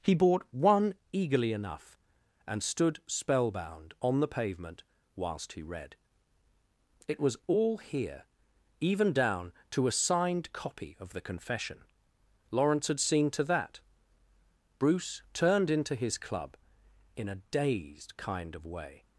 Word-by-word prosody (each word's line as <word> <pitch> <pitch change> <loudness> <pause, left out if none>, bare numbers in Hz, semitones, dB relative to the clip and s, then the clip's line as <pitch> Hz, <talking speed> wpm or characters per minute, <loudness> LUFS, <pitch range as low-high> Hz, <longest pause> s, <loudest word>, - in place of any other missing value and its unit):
He 195 - +5
bought 180 +1 +5
one 200 +8 +5 0.2
eagerly 140 -12 +2
enough, 100 -7 -8 0.5
and 105 -2 -4
stood 165 -2 +2
spellbound 90 - -1
on 125 +2 +3
the 150 - +3
pavement 90 -8 -6 0.3
whilst - - -6
he 80 - -12
read. 85 +1 -11 1.1
It 150 - -3
was 135 -5 +2
all 225 +1 +3
here, 140 -9 -6 0.6
even 200 +5 +3
down 100 -10 +1 0.2
to 130 -2 +2
a - - +1
signed 175 - +2
copy - - -10
of - - -13
the - - -9
confession. - - -6 0.7
Lawrence 145 +2 +3
had 150 -3 0
seen 150 -1 +4
to 150 - 0
that. 175 +3 -1 1.0
Bruce 160 +6 +1
turned 185 +1 +4
into 150 -1 +1
his 120 -4 -1
club - - -7 0.6
in 105 - -6
a 95 -1 -9
dazed 105 - -2
kind 85 -3 -7
of 80 - -15
way. 85 -1 -12
140 Hz, 135 wpm, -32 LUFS, -, 1.1 s, He